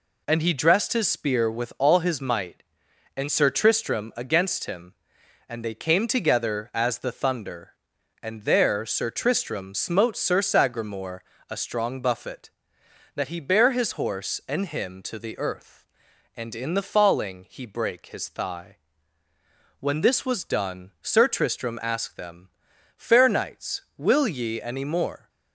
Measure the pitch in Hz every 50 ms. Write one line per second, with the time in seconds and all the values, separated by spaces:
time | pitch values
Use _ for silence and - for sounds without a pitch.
0 | _ _ _ _ _ - 156 165 156 175 160 123 147 160 180 202 - - - 233
1 | 208 - - - - 143 127 120 117 113 113 117 120 - - _ 135 147 170 180
2 | 160 180 160 123 135 127 120 104 95 90 - _ _ _ _ _ _ _ _ _
3 | _ _ _ - 139 143 - - 151 139 - - - 220 220 - - - 123 107
4 | 104 117 - 120 131 120 160 165 185 190 - - - - 98 87 85 90 _ _
5 | _ _ _ _ _ _ _ _ _ _ 120 120 113 113 113 _ - 160 160 190
6 | 226 220 - 247 175 151 127 117 110 113 104 104 107 - - 113 117 123 117 -
7 | - 127 - - - 135 131 120 101 87 90 85 85 - _ _ _ _ _ _
8 | _ _ _ _ - 110 113 107 104 131 170 202 180 123 104 104 113 - - -
9 | 127 117 _ - - 240 247 - - - 110 101 95 95 98 - - - 170 185
10 | 220 240 - - - - 180 190 202 - - 180 143 127 113 113 107 107 101 95
11 | 95 92 92 92 _ _ _ _ _ _ 110 - - - - 117 113 120 131 131
12 | 123 127 117 - - 104 82 - - - _ _ _ _ _ _ _ _ _ _
13 | _ _ _ 147 135 - 165 170 139 135 185 208 233 262 247 247 233 - - -
14 | 135 110 98 95 - - - - _ - 143 175 196 175 - 123 101 92 92 95
15 | 92 - - 107 104 113 - - 147 135 98 - - - - _ _ _ _ _
16 | _ _ _ _ _ _ _ 120 117 117 107 117 127 151 175 196 190 - - 214
17 | 208 202 170 127 110 98 92 92 95 _ - - 127 107 98 120 113 101 92 90
18 | - - - 98 - - _ - 104 92 90 87 90 98 98 _ _ _ _ _
19 | _ _ _ _ _ _ _ _ _ _ _ _ _ _ _ _ 135 143 147 156
20 | 165 233 269 - - 262 247 190 - _ 123 107 98 95 92 92 90 95 _ _
21 | - - - 165 170 170 - - 160 127 - - - 120 117 113 113 117 117 113
22 | - - _ - 90 87 85 87 92 _ _ _ _ _ _ _ _ _ _ _
23 | - - 226 247 262 254 202 135 101 78 - _ - - - - _ _ _ -
24 | 143 185 254 302 285 220 147 123 120 113 113 113 - 120 127 135 135 147 160 180
25 | 165 104 - - _ _ _ _ _ _